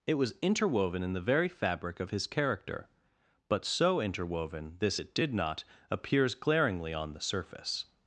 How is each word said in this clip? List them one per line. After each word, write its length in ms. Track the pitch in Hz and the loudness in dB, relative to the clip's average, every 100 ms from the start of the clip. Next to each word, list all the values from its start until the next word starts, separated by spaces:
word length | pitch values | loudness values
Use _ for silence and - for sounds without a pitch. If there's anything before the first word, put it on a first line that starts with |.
| - | 0
It 80 | |
was 180 | 151 123 - | 2 2 2
interwoven 640 | 180 214 214 117 95 90 | 0 2 2 4 2 0
in 100 | 90 | 0
the 80 | 92 | 0
very 260 | 92 143 175 | 2 2 2
fabric 520 | - 101 87 87 - | 0 -2 0 -4 -6
of 120 | 90 | -4
his 160 | 101 - | -4 -2
character; 640 | - 139 104 - - - _ _ _ _ _ _ | -2 -2 -2 -6 -10 -10 _ _ _ _ _ _
but 180 | 104 - | -2 0
so 340 | - 175 180 | 2 2 4
interwoven 760 | 107 92 87 85 80 80 78 85 | 0 -2 -2 -2 -4 -6 -10 -2
this 200 | 104 90 | 0 0
it 160 | 80 | -4
did 200 | - 151 | -2 0
not 300 | 110 80 78 - - _ | 0 0 -2 -10 -20 _
appears 460 | 110 - 139 131 - | -4 2 2 2 0
glaringly 580 | - 160 139 92 80 | 0 2 2 0 -2
on 200 | 80 78 | -4 -4
the 60 | 73 | -6
surface. 680 | - 98 85 - - - - _ | -4 -4 -4 -10 -6 -6 -8 _